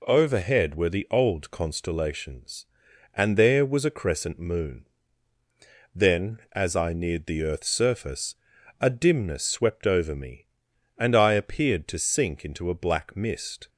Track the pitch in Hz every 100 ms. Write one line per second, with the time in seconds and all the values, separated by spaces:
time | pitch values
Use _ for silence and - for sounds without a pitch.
0 | - 135 156 117 87 131 80 73 85 98
1 | - 120 123 82 71 - 82 - - 82
2 | 78 73 - 64 - - - _ _ _
3 | _ - 104 101 110 139 139 143 147 -
4 | 95 80 87 80 85 85 78 58 - _
5 | _ _ _ _ _ _ - - _ 87
6 | 98 87 98 113 _ 101 92 87 85 85
7 | 85 85 80 78 78 76 - - 120 117
8 | 69 65 - - _ _ - _ 131 120
9 | 170 156 95 71 - - 113 - 107 92
10 | 78 71 65 60 _ _ _ _ _ -
11 | 120 117 107 104 - - 147 92 - 80
12 | - - 110 71 78 73 87 85 87 80
13 | - - 113 82 - - -